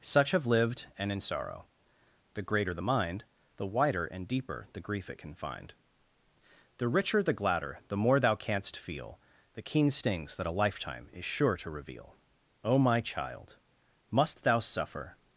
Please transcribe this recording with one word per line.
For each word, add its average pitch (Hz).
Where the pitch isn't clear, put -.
Such -
have 156
lived 117
and 101
in 98
sorrow. 55
The 107
greater 101
the 85
mind 98
The 107
wider 104
and 92
deeper 127
the 98
grief 101
it -
can 76
find. 67
The 120
richer, 196
the 151
gladder, 82
the 101
more 123
thou 113
canst -
feel 67
The 113
keen 147
stings 90
that 87
a 82
lifetime 78
is 87
sure 113
to -
reveal. 67
O 123
my 120
child! 64
Must 135
thou 117
suffer? -